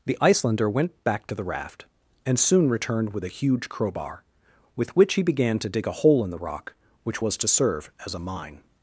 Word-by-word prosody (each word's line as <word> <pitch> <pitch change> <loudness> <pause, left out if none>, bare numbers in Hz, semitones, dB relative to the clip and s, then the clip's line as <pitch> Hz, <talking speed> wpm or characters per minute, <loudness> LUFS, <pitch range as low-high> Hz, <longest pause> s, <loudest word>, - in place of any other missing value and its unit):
The 130 - -1
Icelander 125 - +4
went 155 +10 -2
back 105 -3 -2
to - - -7
the 105 - -6
raft, 90 - -8 0.4
and 130 -1 +1
soon 180 -2 +5
returned 115 -2 -2
with 105 -3 -6
a 90 - -8
huge 130 -3 -1
crowbar, - - -6 0.5
with 120 - -4
which 195 +3 +6
he 195 - +1
began 130 -11 0
to 110 - -5
dig 110 +2 -4
a - - -5
hole 150 -6 +5
in 95 - -6
the 85 - -10
rock, 85 - -10 0.3
which - - -5
was - - -1
to - - 0
serve 75 0 +2
as - - -7
a - - -9
mine. 85 -5 -10
115 Hz, 215 wpm, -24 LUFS, 100-140 Hz, 0.5 s, which